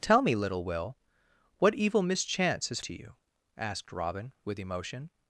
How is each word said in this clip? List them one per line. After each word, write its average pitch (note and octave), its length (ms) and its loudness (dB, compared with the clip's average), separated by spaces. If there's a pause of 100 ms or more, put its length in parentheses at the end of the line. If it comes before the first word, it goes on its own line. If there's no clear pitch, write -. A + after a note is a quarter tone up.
"Tell A3+ 220 6
me, D3+ 120 4
little F#2+ 280 -2
Will, F2 340 -4 (640)
what G#3+ 160 6
evil G#3 260 2
mischance F3+ 680 0
has A#2 120 -6
to - 120 -10
you?" G#2 200 -12 (440)
asked - 360 -8
Robin, F#2 400 -4 (100)
with G2+ 160 -4
emotion. F#2 520 -8 (200)